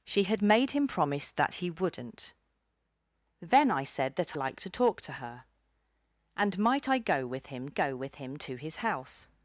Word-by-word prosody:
She 200 - +2
had 215 +2 0
made 215 +6 +6
him 285 0 +2
promise 145 - -1
that - - +1
he 180 0 -3
wouldn't. 165 -9 -5 1.1
Then 260 - +5
I 135 - +1
said 135 -1 -3
that 175 -3 -2
Like 135 -2 -4
to 195 - -6
talk 235 +1 +2
to 150 - -6
her, 120 -1 -10 0.9
and 200 -2 +1
might 260 +6 +2
I 265 -1 +4
go 165 - 0
with 130 +2 -7
him 130 0 -8
go 140 -2 -1
with 135 +2 -8
him 135 0 -9
to 130 -3 -5
his 155 +5 -8
house. 220 - -2
160 Hz, 185 wpm, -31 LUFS, 135-215 Hz, 1.1 s, made